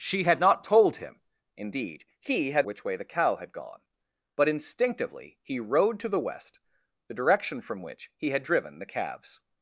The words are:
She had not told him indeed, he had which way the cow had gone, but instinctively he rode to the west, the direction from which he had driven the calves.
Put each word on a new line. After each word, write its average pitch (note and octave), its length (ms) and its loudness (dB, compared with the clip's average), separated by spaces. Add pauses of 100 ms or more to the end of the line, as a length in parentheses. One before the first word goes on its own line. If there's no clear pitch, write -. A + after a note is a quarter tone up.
She F#3+ 200 -2
had E3 160 4
not F#3 240 4
told G#3 320 6
him - 260 -12 (340)
indeed, G2+ 500 -8 (140)
he D#3+ 340 -2
had D3 120 4
which G#2 220 -6
way G2 120 -2
the G2 80 -10
cow C#3+ 300 0
had E2+ 180 -10
gone, G#1+ 280 -14 (560)
but D3 120 4
instinctively C#3+ 960 -4
he C3 160 -6
rode D#3 400 2
to A#3 100 -6
the F#3+ 120 0
west, - 400 -8 (480)
the A#2 60 -10
direction C#3 460 0
from G2+ 220 -8
which - 340 -14
he D3+ 140 -4
had C3+ 140 -2
driven F#2 340 -2
the F#2+ 80 -10
calves. D2+ 540 -8 (220)